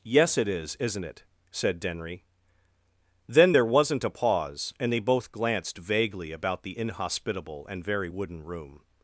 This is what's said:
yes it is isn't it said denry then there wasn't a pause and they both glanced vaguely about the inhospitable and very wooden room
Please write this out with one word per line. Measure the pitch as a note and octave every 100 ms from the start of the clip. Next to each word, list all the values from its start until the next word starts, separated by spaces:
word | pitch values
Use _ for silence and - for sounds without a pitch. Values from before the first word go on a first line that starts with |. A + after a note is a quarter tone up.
yes | A2 C3+ E3 -
it | G#2
is | F2+ D#2
isn't | - A#2+ G2+
it | E2 - _ _ _
said | - G#2 F2
denry | F2+ E2+ E2 F2 _ _ _ _ _ _ _ _ _ _ -
then | B2+ F3+
there | D3 A2+
wasn't | C3 D3 C#3
a | A2+
pause | - A#2+ F#2+ D2 C#2+ - -
and | A#2+
they | A#2
both | G#2 B2+ -
glanced | G#2 A#2 A2 - G2
vaguely | F2 G#2+ A2+ F#2+ D#2+
about | D#2+ F#2+ F#2
the | F#2 F#2
inhospitable | A2+ F#2+ F2+ - - F#2+ D#2+ D2 C#2+
and | F#2+
very | F2 G#2 F2+
wooden | F2+ F#2+ E2
room | D2+ F2 C#2+ D2 _ _